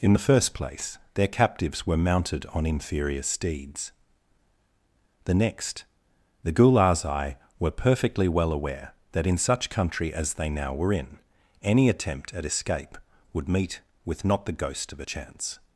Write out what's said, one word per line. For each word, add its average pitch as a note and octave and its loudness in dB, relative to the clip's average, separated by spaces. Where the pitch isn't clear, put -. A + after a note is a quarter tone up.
In G2+ 6
the G2+ 8
first - 4
place - -10
their G2 2
captives - 0
were E2 2
mounted F2 0
on D#2+ 0
inferior D2 -2
steeds, D2 -6
the F2+ 2
next - 0
the E2 -2
Gularzai F2 4
were E2 2
perfectly B2 2
well E2 2
aware C#2+ -6
that E2 0
in F2+ 4
such B2 -2
country E2 -2
as D#2 -4
they D#2 -4
now C#2+ -4
were F2+ 0
in, C#2+ -6
any A#2+ 4
attempt C#2+ -4
at E2 -6
escape D2 -6
would D2 -4
meet F#2 0
with - -6
not G2 0
the E2+ -4
ghost C#2+ -6
of C#2+ -14
a C#2+ -10
chance. - -12